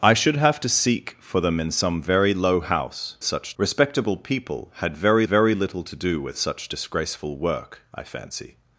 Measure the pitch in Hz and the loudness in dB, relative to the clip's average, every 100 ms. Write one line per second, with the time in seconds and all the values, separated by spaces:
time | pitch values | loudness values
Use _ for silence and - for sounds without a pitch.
0 | 107 113 156 147 147 147 123 - 123 117 | 6 6 4 4 2 2 0 2 2 0
1 | - - - 92 85 82 80 - 92 85 | -2 -18 -2 0 2 0 -2 -2 0 -2
2 | 78 95 98 95 92 90 82 85 65 - | 2 4 4 2 2 2 2 -2 -2 -10
3 | - - - 73 - - 101 - 139 143 | -14 -8 -4 -4 -8 -4 -2 2 2 2
4 | 107 92 - 135 - 65 - - 87 76 | 0 -4 -2 -4 -4 -10 -10 -6 -6 0
5 | 101 110 110 104 110 104 95 92 85 - | 4 4 4 4 4 2 -2 -4 -10 -4
6 | 90 80 67 - 82 - - - - 85 | -2 -2 -4 -4 -6 -6 -10 -10 -4 -4
7 | 80 - 76 69 85 69 - - _ - | -4 -6 -8 -4 -2 -2 -6 -20 _ -16
8 | - 62 - - - _ _ | -12 -12 -12 -14 -14 _ _